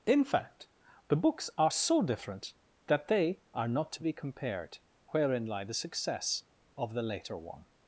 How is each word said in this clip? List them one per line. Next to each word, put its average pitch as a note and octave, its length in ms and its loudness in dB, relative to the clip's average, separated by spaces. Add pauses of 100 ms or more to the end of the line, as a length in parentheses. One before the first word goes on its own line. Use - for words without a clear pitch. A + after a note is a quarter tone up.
In C#4 180 6
fact, - 440 -2 (420)
the D3 60 6
books F#3+ 420 2
are D#3 140 4
so D#4+ 340 2
different G#2+ 520 -4 (320)
that - 220 2
they F#3+ 320 2 (120)
are A#2 160 -2
not C3 240 -2
to - 100 -10
be D#3+ 100 0
compared A#2 680 -6 (300)
wherein C3 380 2
lie G2+ 180 -4
the G#2+ 80 -8
success - 720 -4 (340)
of A2+ 160 -4
the A#2 100 -2
later G#2+ 340 -6
one. D#2+ 280 -12 (220)